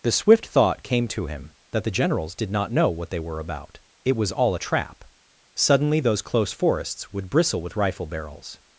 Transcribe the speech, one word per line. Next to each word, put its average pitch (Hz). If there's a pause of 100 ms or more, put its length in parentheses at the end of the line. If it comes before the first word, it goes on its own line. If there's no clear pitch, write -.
The 120
swift -
thought 101
came 120
to 90
him 73 (180)
that 110
the 113
generals 107
did 101
not 101
know 139
what 82
they 85
were 80
about. 78 (240)
It 131
was 110
all 113
a 87
trap. - (520)
Suddenly 147
those 113
close 110
forests -
would 95
bristle 131
with 85
rifle 95
barrels. 78 (180)